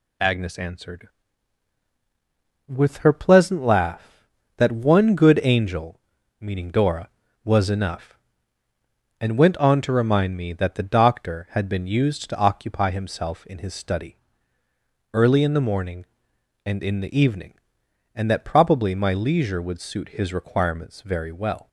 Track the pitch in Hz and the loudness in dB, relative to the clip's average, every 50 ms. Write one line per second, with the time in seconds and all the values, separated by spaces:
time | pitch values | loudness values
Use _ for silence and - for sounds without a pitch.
0 | _ _ _ _ 95 95 95 90 92 87 - - 92 87 85 - - - 87 87 | _ _ _ _ -2 -2 -2 -2 -6 -8 -8 -8 -10 -10 -10 -12 -14 -16 -16 -16
1 | - _ _ _ _ _ _ _ _ _ _ _ _ _ _ _ _ _ _ _ | -18 _ _ _ _ _ _ _ _ _ _ _ _ _ _ _ _ _ _ _
2 | _ _ _ _ _ _ _ _ _ _ _ _ _ - 135 131 143 139 - - | _ _ _ _ _ _ _ _ _ _ _ _ _ -12 -2 0 0 0 0 2
3 | - 156 147 _ - - 185 185 175 - 190 160 127 120 107 95 87 85 82 - | 2 2 2 _ 4 6 8 8 6 4 -4 -2 2 2 2 4 2 -2 -6 -12
4 | - _ _ _ _ _ _ _ _ _ _ - 120 117 117 113 120 143 160 196 | -20 _ _ _ _ _ _ _ _ _ _ 0 0 0 0 -2 2 4 4 4
5 | 220 220 202 165 156 156 151 - - 131 123 117 110 95 90 82 80 82 - _ | 4 2 2 6 6 6 6 6 4 2 2 2 0 -2 -6 -8 -10 -12 -18 _
6 | _ _ _ _ _ _ _ _ 107 101 101 95 87 87 - 113 104 92 82 85 | _ _ _ _ _ _ _ _ -10 -10 -8 -8 -8 -2 0 2 2 2 0 -4
7 | 101 _ _ _ _ _ _ _ _ 110 110 107 95 95 104 104 104 87 82 - | -10 _ _ _ _ _ _ _ _ 2 2 2 4 2 0 -2 -2 -4 -4 -8
8 | - _ _ _ _ _ _ _ _ _ _ _ _ _ _ _ _ _ _ _ | -14 _ _ _ _ _ _ _ _ _ _ _ _ _ _ _ _ _ _ _
9 | _ _ _ _ 113 110 110 117 156 185 - - 143 139 139 139 135 - 127 123 | _ _ _ _ -4 -4 2 4 4 4 4 2 2 2 2 2 0 -2 -2 0
10 | 117 110 104 101 95 92 92 90 87 87 85 - 95 95 _ - 98 95 - 113 | 0 2 0 0 0 -2 -4 -6 -8 -10 -4 -2 -2 -2 _ -6 -6 0 2 4
11 | 113 123 120 - - - 82 82 85 _ - 110 101 95 98 92 90 92 101 120 | 4 4 2 0 -10 -12 -12 -12 -14 _ -6 -6 -4 -4 -6 -6 -4 -4 -2 -2
12 | 135 147 147 - - - 110 101 104 101 - _ - 107 - - 101 95 90 98 | -2 -2 -4 -8 -12 -12 -4 0 0 0 0 _ -12 -12 -4 -2 -2 -2 -2 -6
13 | 95 90 - - 85 82 82 - - - 95 80 - 92 - - - - 95 82 | -8 -10 -8 -8 -8 -8 -8 -10 -14 -18 -14 -12 -12 -12 -12 -14 -8 -6 -6 -6
14 | - 82 - _ _ _ _ _ _ _ _ _ _ _ _ _ _ _ _ _ | -6 -12 -20 _ _ _ _ _ _ _ _ _ _ _ _ _ _ _ _ _
15 | _ _ - 113 117 123 131 143 147 147 147 147 135 113 101 95 92 90 87 90 | _ _ 0 2 4 4 4 4 2 2 0 0 0 0 -2 -4 -4 -6 -10 -14
16 | 87 _ _ _ _ _ _ _ _ _ _ _ _ 101 101 101 - 98 101 98 | -16 _ _ _ _ _ _ _ _ _ _ _ _ -6 -6 -4 -4 -4 -4 -4
17 | 95 - - 139 143 131 107 92 78 - _ _ _ _ _ _ _ _ _ _ | -6 -4 0 2 2 2 0 -4 -14 -16 _ _ _ _ _ _ _ _ _ _
18 | _ _ _ 117 110 110 110 - _ - - 151 170 170 160 127 107 95 92 98 | _ _ _ -6 -2 -2 -2 -2 _ 0 2 2 4 4 2 0 0 -2 -2 0
19 | 101 98 92 95 107 131 165 175 139 101 92 87 87 90 90 82 - - - 107 | 0 0 0 0 -2 -2 -2 -2 -2 -2 -4 -6 -6 -6 -8 -10 -10 -10 -10 -10
20 | - - - - 101 87 92 90 _ - - 101 90 85 80 82 80 - - - | -10 -8 -6 -6 -6 -4 -4 -8 _ -6 -2 -2 -2 -2 -2 -6 -12 -16 -20 -20
21 | _ 95 92 82 80 82 82 87 104 107 - - - _ | _ -6 -6 -6 -6 -10 -12 -8 -8 -8 -8 -8 -12 _